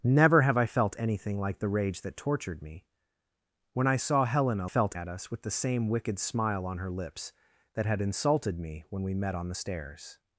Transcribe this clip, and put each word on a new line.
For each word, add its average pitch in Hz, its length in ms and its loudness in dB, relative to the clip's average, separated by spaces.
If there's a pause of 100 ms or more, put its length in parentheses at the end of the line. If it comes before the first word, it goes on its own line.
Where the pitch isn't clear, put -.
Never 147 380 8
have 131 160 4
I 120 80 4
felt 110 320 0
anything 107 420 -2
like 98 200 -2
the 107 80 -2
rage 101 340 0
that - 160 -10
tortured 95 460 -4
me, 78 220 -14 (880)
when 127 120 2
I 131 120 4
saw 135 280 2
Helena 117 420 0
felt 104 300 0
at 87 160 -8
us 90 240 -10
with 117 120 -8
the 107 60 -6
same 123 380 0
wicked 110 320 -2
smile 107 460 -2
on 92 120 -4
her 92 140 -4
lips 90 400 -8 (420)
that 110 120 -2
had 104 160 0
insulted 101 580 0
me 78 300 -8
when 98 120 -6
we 95 120 -2
met 98 200 -2
on 87 140 -4
the 90 80 -6
stairs. 76 680 -10 (200)